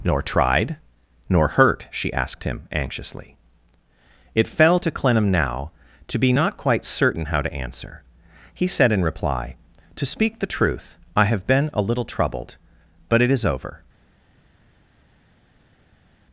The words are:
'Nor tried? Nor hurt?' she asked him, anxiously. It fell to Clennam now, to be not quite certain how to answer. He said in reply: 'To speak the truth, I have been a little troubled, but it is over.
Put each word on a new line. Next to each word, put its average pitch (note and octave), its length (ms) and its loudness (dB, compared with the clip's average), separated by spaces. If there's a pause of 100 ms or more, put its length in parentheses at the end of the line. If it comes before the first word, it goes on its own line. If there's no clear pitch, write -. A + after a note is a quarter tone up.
'Nor D2 180 2
tried? D2+ 560 0 (520)
Nor D#2+ 200 4
hurt?' - 400 2
she - 240 -6
asked - 300 -4
him, B1 280 -6
anxiously. - 640 -8 (960)
It A2 120 4
fell E3 320 4
to E3+ 120 0
Clennam A2+ 400 2
now, C#2 400 -2 (360)
to - 100 -4
be B2 160 2
not D3+ 260 0
quite A#2+ 280 0
certain E2 400 0
how D2 160 -2
to C#2+ 120 -6
answer. B1+ 500 -10 (500)
He F3+ 140 -2
said B2 260 2
in F#2+ 100 2
reply: B1+ 520 -2 (400)
'To - 100 -4
speak A3 340 -2
the - 140 -6
truth, - 420 -2 (200)
I G#2 100 4
have G2+ 220 -2
been C#3 260 2
a - 80 0
little A#2 240 -2
troubled, C2 520 -4 (520)
but A#2 120 4
it B2 100 4
is A#2+ 140 2
over. - 380 -2 (2500)